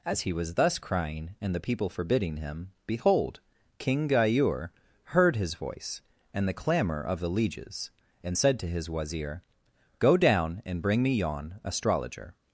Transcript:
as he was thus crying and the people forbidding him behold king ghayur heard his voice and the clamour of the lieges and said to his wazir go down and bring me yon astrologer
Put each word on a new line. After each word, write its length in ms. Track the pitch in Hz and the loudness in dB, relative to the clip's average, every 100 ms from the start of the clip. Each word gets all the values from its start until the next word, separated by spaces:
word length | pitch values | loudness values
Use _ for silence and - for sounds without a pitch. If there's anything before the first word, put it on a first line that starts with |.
as 180 | 87 90 | -4 -4
he 120 | 95 | -2
was 220 | 85 82 | -2 -2
thus 240 | 87 165 - | 2 2 2
crying 560 | - 92 78 80 82 101 | -2 -2 -2 -6 -8 -6
and 140 | 101 | -2
the 60 | 87 | -2
people 300 | - 120 98 | -2 -2 -2
forbidding 480 | - 87 123 90 78 | -2 0 2 0 -4
him 340 | 73 78 92 _ - | -6 -6 -10 _ -6
behold 520 | 117 196 180 69 - _ _ _ _ | 2 4 4 0 -6 _ _ _ _
king 300 | - 135 151 | -2 0 2
ghayur 640 | 127 110 123 123 67 82 _ _ _ | 4 4 4 2 0 -6 _ _ _
heard 300 | - 180 180 | 0 4 4
his 180 | 120 87 | 4 -4
voice 480 | - 65 - - - _ _ _ | -4 -8 -8 -12 -14 _ _ _
and 140 | 101 95 | -2 0
the 60 | |
clamour 480 | 92 - 170 98 76 | 0 0 2 2 0
of 180 | 71 87 | -2 -2
the 100 | 87 | 0
lieges 640 | 95 110 60 - - - _ _ _ | 0 0 -2 -12 -12 -12 _ _ _
and 140 | 87 90 | -4 2
said 220 | 139 131 | 2 2
to 80 | 87 | -2
his 220 | 85 82 | -4 -4
wazir 540 | 80 78 80 73 76 _ _ _ _ _ _ | -4 -4 -4 -6 -8 _ _ _ _ _ _
go 180 | 123 180 | 4 6
down 460 | 170 98 80 90 | 4 4 0 -4
and 180 | - 87 | -6 -2
bring 200 | 95 110 | 2 2
me 140 | 131 123 | 2 0
yon 440 | 82 73 78 95 | -2 -4 -8 -10
astrologer 720 | - - 113 85 62 - - _ _ | -8 -2 0 0 -2 -10 -16 _ _